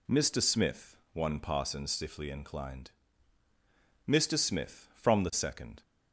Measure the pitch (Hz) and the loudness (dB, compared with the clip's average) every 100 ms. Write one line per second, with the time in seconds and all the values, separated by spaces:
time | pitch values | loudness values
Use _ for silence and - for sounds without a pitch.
0 | - 127 147 127 - 113 82 - - - | 2 2 4 2 2 4 2 0 -18 -20
1 | _ 82 80 73 - 73 65 73 71 - | _ -2 0 0 -2 -2 -2 -6 -4 -4
2 | 76 - 73 71 69 76 67 65 65 _ | -6 -6 -8 -8 -8 -8 -8 -10 -16 _
3 | _ _ _ _ _ _ _ _ _ _ | _ _ _ _ _ _ _ _ _ _
4 | - 151 - 151 - 87 - - - - | 2 2 4 0 0 -2 -4 -12 -20 0
5 | 120 107 87 - 73 - 58 53 _ _ | 4 4 4 0 -4 -6 -14 -14 _ _
6 | _ | _